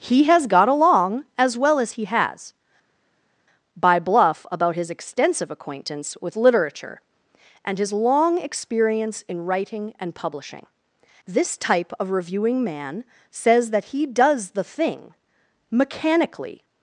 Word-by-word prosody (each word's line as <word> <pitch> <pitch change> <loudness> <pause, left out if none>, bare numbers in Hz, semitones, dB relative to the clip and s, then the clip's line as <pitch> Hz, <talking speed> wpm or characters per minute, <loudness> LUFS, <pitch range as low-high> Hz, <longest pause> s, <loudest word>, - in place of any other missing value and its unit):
He 255 +4 +5
has 335 -2 +5
got 180 -4 +6
along 270 - +4
as 255 -1 +2
well 295 +2 +4
as 235 -5 -1
he 220 -1 -7
has, 230 +2 -2 1.2
by 175 -1 +4
bluff 175 -3 +3
about 170 -1 0
his 175 -1 -5
extensive 295 - -2
acquaintance 145 0 -9
with 175 +4 -9
literature, 245 +1 +2 0.6
and 195 -1 -4
his 205 0 -2
long 275 +11 +2
experience 220 - -2
in 175 -1 -8
writing 210 +4 -5
and 175 -3 -8
publishing. 145 -5 -10 0.6
This 195 - -1
type 175 -1 -1
of 195 -2 -4
reviewing 200 +7 -1
man 155 - -7 0.3
says 235 -1 +3
that 210 -2 0
he 285 +3 -3
does 250 -5 +2
the 195 -2 -3
thing 320 - -5 0.6
"mechanically." 315 +6 -1
220 Hz, 130 wpm, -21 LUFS, 180-255 Hz, 1.2 s, got